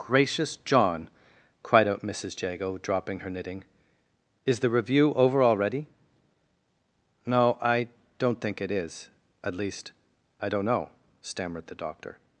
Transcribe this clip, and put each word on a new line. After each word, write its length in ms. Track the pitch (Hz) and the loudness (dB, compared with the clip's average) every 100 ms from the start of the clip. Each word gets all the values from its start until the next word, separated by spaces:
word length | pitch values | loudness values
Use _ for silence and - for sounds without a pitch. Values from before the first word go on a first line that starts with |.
| - | 2
"Gracious, 480 | 131 139 - 156 | 2 2 0 -6
John!" 560 | - - 135 98 82 85 _ _ _ _ _ | -8 2 4 4 -2 -10 _ _ _ _ _
cried 260 | - 113 104 | 4 4 4
out 160 | 101 | -2
Missus 320 | 104 98 95 | -6 -8 -10
Jago, 440 | - 92 90 95 92 | -6 -6 -4 -6 -4
dropping 400 | - 95 - 95 | -2 -2 -2 -8
her 100 | 95 | -8
knitting. 340 | 92 90 98 - _ _ _ _ _ _ _ - | -8 -8 -12 -14 _ _ _ _ _ _ _ -2
"Is 140 | 117 | 0
the 100 | 123 | 2
review 420 | 120 104 139 147 | 0 2 4 4
over 300 | 123 127 135 | 4 4 6
already?" 420 | 123 104 101 131 156 _ _ _ _ _ _ _ _ _ _ _ _ _ | 4 4 0 -2 -8 _ _ _ _ _ _ _ _ _ _ _ _ _
"No, 360 | - 123 120 120 | 0 4 4 2
I 260 | 120 120 120 _ _ _ | 0 0 -2 _ _ _
don't 240 | 127 120 | -2 -2
think 200 | 110 98 | -6 -6
it 100 | 95 | -4
is 400 | 101 82 - - _ _ _ | -4 -4 -12 -20 _ _ _
at 100 | 101 | -8
least, 380 | 90 101 - - _ _ _ _ _ | -4 -6 -6 -18 _ _ _ _ _
I 80 | 101 | -2
don't 160 | 101 | -2
know," 240 | 196 113 76 _ _ _ | 0 0 -2 _ _ _
stammered 460 | - - 90 82 82 | -12 -8 -6 -8 -12
the 80 | |
doctor. 420 | 90 80 80 - - _ _ | -10 -10 -10 -16 -16 _ _